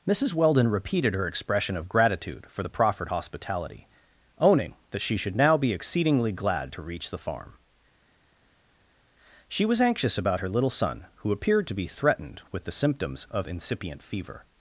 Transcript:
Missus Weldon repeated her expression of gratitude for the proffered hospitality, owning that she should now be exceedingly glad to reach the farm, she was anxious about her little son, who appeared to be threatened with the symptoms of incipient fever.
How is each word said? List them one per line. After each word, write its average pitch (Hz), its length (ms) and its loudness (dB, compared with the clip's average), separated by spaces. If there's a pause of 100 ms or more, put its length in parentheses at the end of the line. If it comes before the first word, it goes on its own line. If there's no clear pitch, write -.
Missus 202 300 0
Weldon 156 340 4
repeated 113 460 0
her 95 140 -2
expression 101 500 -2
of 85 120 -8
gratitude 98 600 0
for - 140 -8
the 90 80 -6
proffered 104 400 0
hospitality, 85 800 -6 (500)
owning 156 380 4 (160)
that 104 100 -4
she 110 160 0
should 95 180 -4
now 147 220 6
be 135 160 0
exceedingly 143 580 2
glad 90 440 -2
to - 80 -10
reach 82 300 -8
the - 80 -6
farm, 52 380 -10 (1900)
she - 180 0
was 226 160 4
anxious 233 360 2
about 90 220 0
her 92 80 -4
little 123 220 2
son, 71 460 -2
who 107 160 -2
appeared 208 360 2
to 101 60 -6
be 95 120 -2
threatened - 560 -2 (100)
with 90 120 -6
the - 80 -4
symptoms 95 580 0
of 101 160 -4
incipient 85 560 -6
fever. - 440 -10 (160)